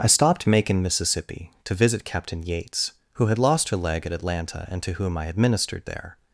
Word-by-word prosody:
I - - +4
stopped 155 +7 +6
Macon, 105 -3 +4
Mississippi, 85 -1 -1
to - - -4
visit 115 +1 +3
Captain 85 - -7
Yates 85 0 -3 0.2
who 120 - +1
had 110 +1 +1
lost 150 +6 +4
her 105 - -1
leg 80 -2 -3
at - - -6
Atlanta 85 -1 -5
and 90 -1 -6
to 95 - -5
whom 95 -1 -4
I 80 -1 -5
had 85 +4 -9
ministered 115 -3 +1
there. - - -11
90 Hz, 210 wpm, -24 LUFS, 85-110 Hz, 0.2 s, stopped